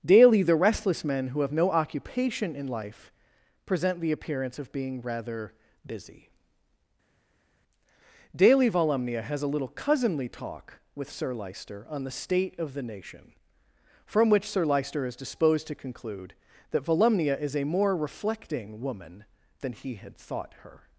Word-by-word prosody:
Daily 220 +3 +10
the 170 -3 +5
restless 195 +1 +2
men 135 -3 -1
who 145 +3 -2
have 140 0 -1
no 165 +5 +3
occupation 170 - -1
in 140 -1 -6
life 110 -4 -8 0.5
present 185 -1 0
the 165 -2 0
appearance 135 -4 -4
of 140 -4 -9
being 130 -2 -5
rather 115 -3 -6 0.3
busy. - - -12 2.0
Daily 250 +5 +7
Volumnia 130 - 0
has 145 +5 -4
a - - 0
little 140 -2 -2
cousinly 235 - 0
talk - - -12 0.2
with 140 -2 -8
Sir 125 - -4
Leicester 100 +1 -10
on 145 -3 -5
the 135 - -6
state 185 +6 -1
of 155 -5 -4
the 140 -1 -6
nation, 105 -7 -12 0.7
from 225 +1 +4
which 210 0 +4
Sir 190 -5 +1
Leicester 140 -1 0
is 125 -1 -5
disposed 155 +4 +1
to 150 - -6
conclude 110 -9 -10 0.4
that 135 - -1
Volumnia 165 -5 +3
is 145 -1 -4
a 140 -1 0
more 190 +6 +2
reflecting 150 - -5
woman 100 -7 -8 0.4
than 130 -3 -4
he 125 +3 -8
had 100 - -16
thought - - -8
her. - - -20
145 Hz, 150 wpm, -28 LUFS, 125-180 Hz, 2.0 s, Daily